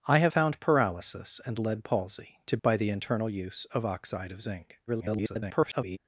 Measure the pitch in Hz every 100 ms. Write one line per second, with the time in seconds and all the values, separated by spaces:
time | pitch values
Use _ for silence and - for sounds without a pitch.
0 | - 151 170 160 156 147 - 143 104 87
1 | - 95 95 - - 117 110 110 - 110
2 | 92 - - _ - 110 120 107 107 101
3 | - 113 113 98 92 - - 127 110 92
4 | - 95 92 92 113 92 - - - 113
5 | 95 107 104 92 98 120 156 - 101 92